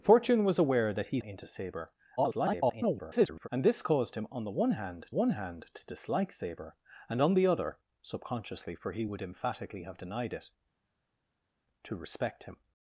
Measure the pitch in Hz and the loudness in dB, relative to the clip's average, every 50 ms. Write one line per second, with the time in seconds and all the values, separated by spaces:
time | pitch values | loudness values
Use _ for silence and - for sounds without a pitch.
0 | - - 220 240 233 - 247 220 208 196 175 - 165 135 131 120 110 107 98 107 | 10 10 8 8 10 4 4 6 6 4 4 4 4 6 6 4 4 2 0 -2
1 | 104 - - 127 110 110 98 90 98 - - - 98 90 - 85 80 - _ _ | -2 -2 -2 -4 -4 -4 -12 -12 -10 -10 -8 -6 -8 -6 -6 -8 -10 -10 _ _
2 | _ _ - - 139 120 - 107 - 170 - - - 123 - - 233 214 - - | _ _ -2 0 0 0 2 0 0 0 0 2 2 0 2 2 -2 -2 -2 -2
3 | - 80 - 233 233 208 80 82 - - 120 127 131 208 240 - - - 156 139 | -6 -4 2 2 2 2 0 -8 -8 -4 -2 2 4 4 2 2 0 2 2 2
4 | 117 - - 110 107 - - 127 110 104 98 139 220 262 190 110 104 92 87 85 | 2 -2 -4 -6 -8 -6 -6 -6 -6 -4 -2 0 0 0 0 -2 -4 -8 -8 -10
5 | - - - 160 240 254 170 107 98 90 87 82 - - _ - - - 87 - | -12 -6 -2 0 0 0 0 0 -4 -6 -8 -10 -14 -16 _ -20 -12 -12 -12 -10
6 | - - - 165 196 - - - 101 87 82 - 80 80 - _ _ - - - | -4 -2 0 0 0 -2 -4 -6 -6 -6 -6 -8 -12 -14 -16 _ _ -20 -20 -20
7 | - - 120 120 139 170 196 185 185 185 170 127 82 73 - _ _ _ _ _ | -10 -6 0 2 4 4 6 4 4 4 4 2 0 -4 -4 _ _ _ _ _
8 | - - - 110 - - 123 117 104 - 95 - - - 85 - - 98 87 107 | -12 -10 -10 -10 -6 -6 -6 -6 -6 -8 -10 -8 -8 -8 -10 -6 -6 -6 -4 -2
9 | 113 104 101 98 104 90 90 - - 123 113 - 104 - - 95 85 92 90 - | -4 -4 -4 -6 -6 -8 -6 -4 -4 -4 -4 -4 -8 -10 -8 -10 -10 -10 -12 -10
10 | 95 90 101 117 123 98 - 82 - - _ _ _ _ _ _ _ _ _ _ | -10 -8 -6 -4 -4 -4 -6 -10 -12 -16 _ _ _ _ _ _ _ _ _ _
11 | _ _ _ _ _ _ _ _ _ _ _ _ _ _ _ _ - - 113 87 | _ _ _ _ _ _ _ _ _ _ _ _ _ _ _ _ -10 -8 -8 -8
12 | 80 - - - 127 113 - _ - - 80 _ _ _ _ _ | -6 -8 -6 -4 -4 -6 -6 _ -16 -16 -16 _ _ _ _ _